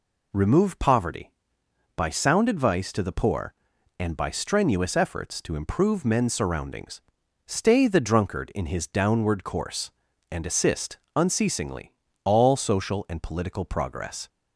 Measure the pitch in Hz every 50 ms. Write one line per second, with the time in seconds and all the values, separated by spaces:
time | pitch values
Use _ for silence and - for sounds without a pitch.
0 | _ _ _ _ _ _ - 98 98 101 127 170 208 196 - _ - 143 131 117
1 | 87 82 - - - _ _ _ _ _ _ _ _ _ _ _ _ _ _ -
2 | 85 80 - - - 139 156 196 233 254 220 160 131 110 90 90 95 - - -
3 | 90 92 - - - 113 80 58 50 - _ _ _ _ _ _ _ _ _ -
4 | 90 85 80 - 73 69 - - - - 202 208 208 156 101 87 90 - - 165
5 | 180 - - - - _ - - _ - 80 76 73 - - - 190 214 220 190
6 | - 113 110 120 123 120 - - 110 90 85 78 71 69 - 53 50 - - -
7 | _ _ _ _ _ _ _ _ _ - - - - 226 233 269 269 233 190 165
8 | 123 104 113 113 101 - - 69 67 - - - 87 73 92 87 80 - - 101
9 | 95 104 113 117 110 107 107 95 - - - 85 - - - - - - _ _
10 | _ _ _ _ _ _ 85 85 80 90 - - - 160 - - - - - _
11 | _ _ _ 143 170 185 - - 220 180 - - 82 69 65 62 - - _ _
12 | _ _ _ _ _ 98 104 113 123 131 135 131 - - 104 95 - - 101 101
13 | - - 85 80 - - 80 87 87 90 - 95 90 _ - 82 69 65 58 57
14 | 50 - - - - _ _ _ _ _ _